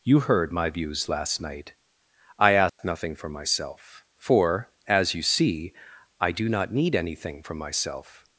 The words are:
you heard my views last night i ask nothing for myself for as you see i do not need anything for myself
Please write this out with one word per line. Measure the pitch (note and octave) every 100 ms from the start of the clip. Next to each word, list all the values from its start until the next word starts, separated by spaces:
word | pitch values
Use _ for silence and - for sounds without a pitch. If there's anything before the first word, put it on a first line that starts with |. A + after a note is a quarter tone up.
you | - D3
heard | C3 G#2 D#2+
my | E2+ E2
views | E2 D#2 D2 -
last | D2+ D2 -
night | D#2+ C#2+ - _ _ _ _ _ _ -
i | G#2
ask | G2+ F#2 _
nothing | F2+ E2 E2+
for | D2+ D#2
myself | D2 D2 - C#2+ - - - _ _
for | - A#2+ E2+ F#2 A#2 _ -
as | G2 F#2
you | F2
see | - - D#3 E2 E2+ - - - _ _
i | F2
do | E2+ A2
not | G#2+ F#2
need | A#2+ E3+
anything | A2 E2+ D#2 - D2
for | -
myself | D#2+ D2 - E2 C2+ - - _